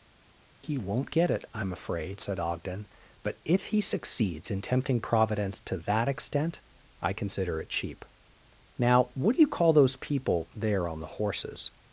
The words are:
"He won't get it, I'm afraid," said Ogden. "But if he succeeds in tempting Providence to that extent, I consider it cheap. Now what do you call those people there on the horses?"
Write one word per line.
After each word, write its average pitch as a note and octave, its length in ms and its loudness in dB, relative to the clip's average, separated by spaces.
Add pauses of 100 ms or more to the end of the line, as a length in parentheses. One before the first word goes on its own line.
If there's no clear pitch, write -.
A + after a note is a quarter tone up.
(640)
"He D3 140 -4
won't G#2 320 -2
get E3 180 2
it, A#2 240 -2
I'm G2 200 -4
afraid," F2 480 -6
said F#2+ 180 -2
Ogden. F2+ 480 -4 (360)
"But - 220 -4
if F#3 220 0
he G#3+ 160 0
succeeds - 680 2
in G2 120 -2
tempting B2+ 360 0
Providence G#2+ 640 0
to - 160 -4
that G#2+ 320 0
extent, D3 520 -2 (420)
I F#2 100 0
consider F2+ 480 -2
it - 80 -10
cheap. - 380 -6 (720)
Now B2 360 4
what D#3+ 220 0
do E4+ 60 4
you D4+ 60 8
call E3 260 2
those C#3 240 6
people G#2+ 580 -2
there G2+ 320 0
on D#2+ 140 -6
the D#2 40 -8
horses?" - 640 -4 (220)